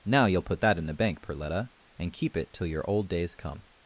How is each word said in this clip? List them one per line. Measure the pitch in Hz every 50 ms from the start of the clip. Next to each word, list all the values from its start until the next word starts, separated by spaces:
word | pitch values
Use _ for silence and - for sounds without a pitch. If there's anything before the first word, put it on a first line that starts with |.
| _
Now | 104 127 139 123
you'll | 104 92 87
put | - - 95 -
that | - 110 101 85
in | 80
the | 78 76
bank, | - 113 107 80 -
Perletta, | - - 76 71 73 73 82 95 123 123 _ _ - - _ -
and | 82 87
keep | - - 165 156 -
it | 82 - - -
till | - 92
your | 82 78 78 - -
old | 101 107 104
days | 90 92 85 87 85 -
come." | - - 76 - 95 - _ _ _ _